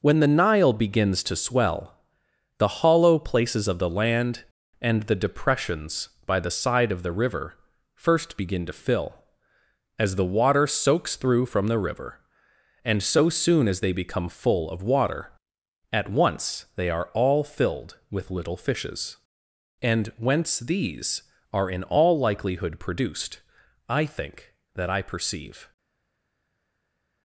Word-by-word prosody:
When 150 +2 +5
the 150 - +6
Nile 175 - +6
begins 105 -3 +1
to - - -2
swell, - - 0 0.6
the - - 0
hollow 165 0 +7
places 115 -6 0
of 95 -3 0
the 90 - -1
land 115 +6 0 0.4
and 115 -3 +1
the 110 +1 +1
depressions 80 -4 -2 0.2
by 95 - +1
the 90 0 -4
side 120 +4 +2
of 90 -2 -5
the 90 - -3
river 120 +8 -3 0.4
first 165 0 0
begin 90 -3 -4
to - - -9
fill, - - -2 0.9
as 100 -4 +1
the 95 -1 +1
water 130 +10 +4
soaks 150 +2 +2
through 125 -1 +2
from 105 -4 -1
the 115 +1 +1
river, 95 -5 -6 0.6
and 105 -3 +1
so 150 - +4
soon 170 -5 +4
as 95 -2 -1
they 95 - 0
become 90 -1 -4
full 80 -1 -1
of 85 - -9
water, 130 +5 0 0.6
at - - 0
once - - 0
they 90 -1 -1
are 85 +1 -3
all 135 +6 +3
filled 145 +1 -3
with - - -7
little 90 -2 -6
fishes; - - -5 0.7
and 115 -2 +1
whence 140 +8 +1
these 165 +11 -3 0.3
are 95 -1 0
in 90 0 -5
all 165 - +4
likelihood 100 - -2
produced, - - -5 0.4
I 150 +2 +1
think 155 +1 -11 0.2
that 90 -1 -4
I 95 +1 -1
perceive. - - -6
115 Hz, 140 wpm, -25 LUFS, 95-145 Hz, 0.9 s, hollow